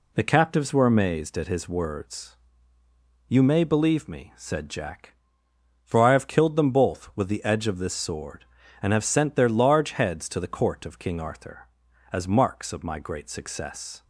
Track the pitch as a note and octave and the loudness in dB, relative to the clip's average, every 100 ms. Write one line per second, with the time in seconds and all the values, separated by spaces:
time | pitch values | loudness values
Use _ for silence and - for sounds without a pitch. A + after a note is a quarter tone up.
0 | _ - G#2 D3 E3 D#3+ C3+ C#3 B2 A2 | _ -4 2 4 4 0 0 2 4 4
1 | F#2+ E2 D2+ F2 D#2+ F2 - F2 E2 D2 | 2 -2 -6 -6 -4 -4 -4 -4 -4 -6
2 | - - - _ _ _ _ _ _ _ | -12 -16 -18 _ _ _ _ _ _ _
3 | _ _ _ B2 C3 D#3+ D#3+ D3+ D#3+ D#3 | _ _ _ 4 4 4 2 2 2 0
4 | - D2 - _ - D#2 D2 - D2+ - | -4 -14 -16 _ -8 -8 -6 -10 -10 -12
5 | - _ _ _ _ _ _ _ _ A#2 | -20 _ _ _ _ _ _ _ _ 4
6 | A#2+ C3+ - - D#3+ D#3 C#3+ B2+ A#2 D2+ | 6 4 2 2 2 2 2 4 2 0
7 | - - F#2+ G#2 G#2+ G#2+ A2 F2+ F#2 - | -12 -6 -4 -2 0 0 0 -4 -6 -6
8 | - D#2 D2 - _ _ - - G2 G#2+ | -6 -8 -10 -16 _ _ -20 -6 0 0
9 | - C#3+ D3 - B2 A2 B2+ D#3 C#3+ - | 2 0 0 2 2 4 4 4 0 -2
10 | G#2+ D#2+ - F2+ F2+ - G#2+ - D#2+ - | -2 -2 -8 -8 -8 -2 -2 -2 -14 -8
11 | F#2+ E2+ D#2+ - - - - _ _ _ | -6 -6 -8 -10 -16 -18 -20 _ _ _
12 | _ F#2 F2+ G#2+ B2+ - - E2 F2+ D#2 | _ -6 0 2 2 -2 -12 -10 -8 -10
13 | - D#2 - - - - D2 - - - | -8 -10 -10 -12 -10 -10 -10 -10 -14 -16